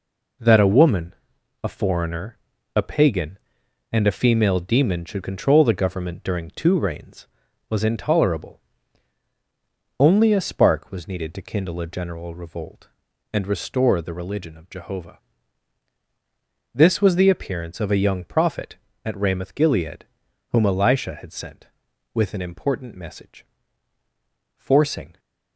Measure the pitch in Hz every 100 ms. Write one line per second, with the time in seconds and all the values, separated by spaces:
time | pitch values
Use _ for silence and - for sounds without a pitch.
0 | _ _ _ _ 113 110 101 110 160 95
1 | 85 _ _ _ _ _ 107 - 98 87
2 | 82 82 104 _ _ _ _ 107 - -
3 | 147 95 80 95 _ _ _ _ _ 113
4 | 101 - 123 113 107 92 87 123 123 87
5 | 85 98 95 95 - 151 135 95 92 95
6 | 90 82 - 87 82 - 170 185 98 73
7 | - - - _ _ _ _ 107 110 113
8 | - 170 107 80 - - _ _ _ _
9 | _ _ _ _ _ _ _ _ _ _
10 | 147 202 220 202 - - 104 82 - 92
11 | 82 92 80 - - 104 92 85 85 90
12 | 87 85 85 85 87 85 78 - _ _
13 | _ _ _ 104 95 98 - 131 131 90
14 | 80 85 87 101 90 80 87 90 - 95
15 | 85 - _ _ _ _ _ _ _ _
16 | _ _ _ _ _ _ _ 117 170 -
17 | 202 175 190 185 - 90 85 - 101 101
18 | 98 92 87 - 170 - - - _ _
19 | 113 98 98 92 92 - 160 110 78 80
20 | - _ _ _ _ 120 107 92 101 135
21 | - 80 87 - 78 - _ _ _ _
22 | _ 120 104 98 87 - 143 135 127 90
23 | 87 - - - _ _ _ _ _ _
24 | _ _ _ _ _ _ _ 139 151 -
25 | 73 _ _ _ _